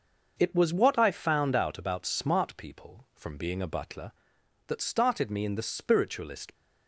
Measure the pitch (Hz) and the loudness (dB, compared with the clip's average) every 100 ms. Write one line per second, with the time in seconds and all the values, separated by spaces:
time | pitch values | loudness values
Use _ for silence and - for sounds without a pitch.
0 | _ _ _ _ 175 175 170 175 254 254 | _ _ _ _ 2 4 2 4 4 6
1 | 220 - - 151 143 127 80 - 92 92 | 2 2 0 2 2 2 0 -2 -4 -4
2 | - - 139 185 - - 78 69 - - | -4 -4 0 0 0 -6 -14 -14 -18 -18
3 | - _ 85 73 85 90 90 78 71 - | -20 _ -10 -4 -4 -2 -2 -4 -6 -10
4 | 90 _ _ _ _ _ - - - - | -12 _ _ _ _ _ -8 -6 -2 2
5 | 247 - 104 104 104 101 - - - 143 | 2 2 -2 0 0 -2 -4 -10 2 2
6 | 104 - 78 67 - _ _ _ | 2 -4 -8 -10 -14 _ _ _